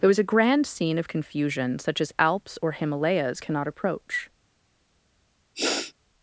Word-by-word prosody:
There - - +7
was 200 +1 +7
a 215 - +5
grand 225 +8 +5
scene 165 -9 -1
of 165 -1 -2
confusion 145 -4 -2
such 155 - -2
as 155 - -1
Alps 160 +5 +2
or 160 - +1
Himalayas 150 -2 0
cannot 145 -2 -3
approach. 485 - -4
160 Hz, 135 wpm, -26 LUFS, 145-195 Hz, -, There